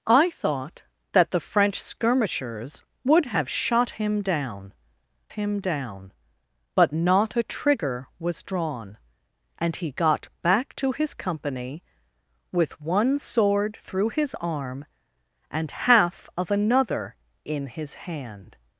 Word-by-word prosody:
I 280 +10 +7
thought 145 - -4 0.3
that 180 -3 +6
the 180 - +1
French 200 +4 +2
skirmishers 150 - -1 0.2
would 305 +2 +6
have 160 - 0
shot 240 - +3
him 210 -1 -1
down 125 - -3 0.6
him 205 -1 -3
down, 120 - -4 0.6
but 145 - +5
not 185 +7 +3
a 235 - +2
trigger 145 - 0
was 170 -1 -3
drawn, 145 - -5 0.6
and 170 0 -1
he 165 -5 -4
got 155 +2 +1
back 190 +9 +2
to 270 -1 0
his 305 +3 -2
company 145 -4 -5 0.7
with 170 -3 0
one 205 - +2
sword 210 -4 +1
through 200 +3 -1
his 295 0 -1
arm 145 -5 -5 0.7
and 155 +2 -3
half 220 -8 +4
of 180 +2 -3
another 220 +5 +1 0.3
in 145 -2 -4
his 150 +4 -6
hand. 120 - -10
175 Hz, 125 wpm, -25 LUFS, 145-215 Hz, 0.7 s, I